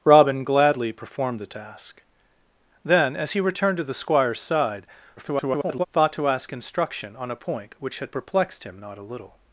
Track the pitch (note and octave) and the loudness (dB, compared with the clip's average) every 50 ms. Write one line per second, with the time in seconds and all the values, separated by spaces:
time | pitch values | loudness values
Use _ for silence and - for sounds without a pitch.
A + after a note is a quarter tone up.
0 | _ D#3 D3 D3+ C#3+ C#3 C3+ C3+ C3 C3+ C#3 C#3 D3 D3 C#3+ B2+ A#2+ A2+ A2 - | _ 10 10 10 10 8 2 -2 -2 0 2 4 4 4 2 0 -4 -6 -6 -10
1 | A2+ - - - C3 B2+ A#2+ G#2+ G#2 - - A2 G#2+ G#2+ A2 - - - - _ | -16 -14 -6 -4 -4 -4 -4 -6 -10 -12 -12 -16 -14 -16 -18 -18 -18 -18 -18 _
2 | _ _ _ _ _ _ _ _ _ _ _ _ _ _ _ _ _ - F3 F3 | _ _ _ _ _ _ _ _ _ _ _ _ _ _ _ _ _ 2 4 4
3 | D3+ C3 C#3+ E3+ D#3 - - G3+ F#3 F#3+ F3+ - G3 G3 F#3 E3+ D#3 C3+ B2+ - | 4 2 -2 -6 -6 -4 -2 0 0 -2 -2 0 0 0 0 -2 -4 -4 -4 -4
4 | - - D#3 C#3+ C3 A#2+ A2+ - - - E3 D#3 C#3 A2 G#2 G2 F#2 _ - - | -2 2 2 4 4 2 -2 -4 -4 -2 0 0 0 0 -4 -8 -12 _ -20 -20
5 | - - _ - - - D3 C#3 D3 C3+ C3 D3 - F3+ C#3 B2+ F3+ _ - E3+ | -20 -20 _ -16 -10 -4 -4 -4 -2 -2 -2 -2 -2 -4 -4 -4 -6 _ 2 2
6 | D#3 D#3 - - D3 C#3 C3 C3 - - - B2 - - - - E3+ - - - | 2 2 0 -2 0 0 0 -2 -4 -8 -8 -10 -10 -6 -4 -4 -4 -4 -6 -12
7 | - G2+ G#2 C3 B2+ B2 A#2+ - - - D3+ A2+ G2+ G#2+ - _ C#3 C3 - - | -12 -12 -12 -12 -8 -8 -10 -8 -6 -8 -6 -6 -8 -14 -16 _ -10 -10 -8 -8
8 | C#3 A#2+ - C3+ - - - F#3+ F3+ F3+ - - - G2+ F2+ G2 G#2 G2+ G2+ G2+ | -10 -8 -8 -10 -10 -2 0 0 0 0 -4 -12 -12 -14 -14 -14 -16 -16 -14 -14
9 | G2+ G#2 B2 A#2 G2+ F2+ _ _ _ _ | -12 -12 -12 -12 -14 -16 _ _ _ _